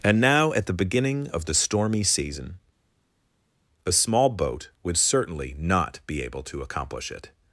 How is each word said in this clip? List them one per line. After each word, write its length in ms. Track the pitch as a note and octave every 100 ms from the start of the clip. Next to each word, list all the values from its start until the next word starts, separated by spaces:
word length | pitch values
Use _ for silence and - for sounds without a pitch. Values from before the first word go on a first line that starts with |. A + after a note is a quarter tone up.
And 160 | G#2+ A2
now, 320 | B2+ D3 D#3
at 120 | A2
the 80 | G2+
beginning 540 | F#2 F#2+ B2 C3+ C#3 C#3+
of 180 | E2
the 80 | D#2+
stormy 500 | - - G#2 G#2+ G#2+
season, 540 | G2+ - D2 C#2+ C2 F#2 _ _ _ _ _ _ _ _ _ _ _ _
a 80 | -
small 360 | - - A2+ C3+
boat 420 | G#2 C#2+ B1+ - _
would 140 | F2 E2
certainly 580 | - C3+ G#2+ D#2 C2+ C#2+
not 420 | E2 F#2 C#2+ - -
be 160 | D2+
able 220 | B1 C2
to 180 | - C#2+
accomplish 480 | C2 D2+ C2+ B1 -
it. 220 | - - _ _